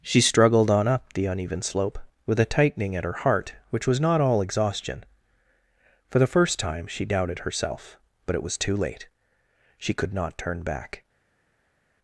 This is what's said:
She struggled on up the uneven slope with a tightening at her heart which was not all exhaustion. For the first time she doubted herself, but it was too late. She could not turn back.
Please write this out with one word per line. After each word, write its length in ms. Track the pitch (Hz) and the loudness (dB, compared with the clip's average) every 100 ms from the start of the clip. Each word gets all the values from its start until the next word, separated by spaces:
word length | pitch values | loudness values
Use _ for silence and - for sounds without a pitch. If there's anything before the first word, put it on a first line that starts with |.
She 200 | - 123 | 4 4
struggled 500 | - - 113 113 107 | 4 6 6 6 4
on 160 | 104 107 | 4 2
up 260 | 131 _ | -2 _
the 120 | - | -4
uneven 360 | 95 92 90 87 | -2 -2 -4 -6
slope 380 | - 95 98 - - _ | -4 -2 -2 -4 -14 _
with 140 | - 110 | -2 2
a 60 | |
tightening 500 | 113 - 147 - 98 | 2 4 2 0 -4
at 80 | 92 | -4
her 100 | 82 | -6
heart 400 | - 135 101 - - _ | -2 0 0 -2 -18 _
which 180 | 117 - | -4 0
was 120 | 127 | 0
not 220 | 160 165 | 2 2
all 200 | 135 113 | 2 2
exhaustion. 640 | 95 - 107 - - 65 - _ _ _ _ _ _ _ _ _ _ | 0 0 -2 -2 -8 -10 -14 _ _ _ _ _ _ _ _ _ _
For 100 | 127 | 2
the 80 | 131 | 4
first 320 | 180 175 - | 4 2 0
time 280 | 87 82 82 | -4 -6 -8
she 180 | - | -8
doubted 340 | 85 98 90 90 | -2 -2 -2 -4
herself, 580 | - - 80 - - - _ _ | -6 -4 -4 -6 -12 -20 _ _
but 100 | - | -4
it 80 | 87 | -4
was 140 | 82 - | -4 -4
too 180 | - | -2
late. 320 | 101 78 - - _ _ _ _ _ _ _ | -2 -2 -6 -20 _ _ _ _ _ _ _
She 160 | - | -6
could 200 | - - | -4 -4
not 240 | 101 82 - | -4 -6 -6
turn 260 | 87 85 | -6 -6
back. 400 | 82 71 - - _ _ _ _ _ _ _ _ _ _ | -6 -8 -10 -18 _ _ _ _ _ _ _ _ _ _